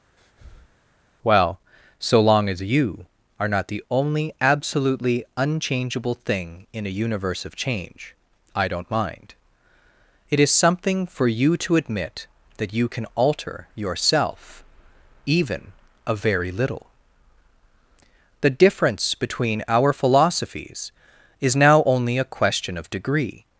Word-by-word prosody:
Well, - - +4 0.4
so 115 - +4
long 105 -2 +5
as 95 -1 -5
you 115 - -1 0.3
are 105 - 0
not 100 -3 -1
the 105 0 -7
only 150 +4 -1
absolutely 130 -3 +1
unchangeable 130 -4 -2
thing 90 -1 -5
in 110 -3 -7
a 95 0 -7
universe 100 -5 -3
of - - -13
change, 115 -11 -6 0.4
I - - +1
don't 85 0 -7
mind. 110 -5 -5 1.0
It 145 - +2
is 145 -1 +6
something 180 +3 +3
for 135 -8 -1
you 135 +9 +2
to 170 - 0
admit 110 - -3 0.3
that 105 -2 -6
you 120 +1 +1
can 115 -1 -8
alter 145 +6 -1
yourself - - -1 0.6
even 160 -7 -1 0.4
a 115 - 0
very 100 -4 -1
little. 125 +8 -4 1.5
The 145 - +5
difference 155 - +3
between 110 -3 -3
our 120 +5 +4
philosophies 140 +6 +1 0.5
is 135 -1 +2
now 145 +2 +8
only 125 -1 +1
a 130 - 0
question 95 -6 -1
of 85 - -11
degree. 130 +5 -3
125 Hz, 120 wpm, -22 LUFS, 105-145 Hz, 1.5 s, now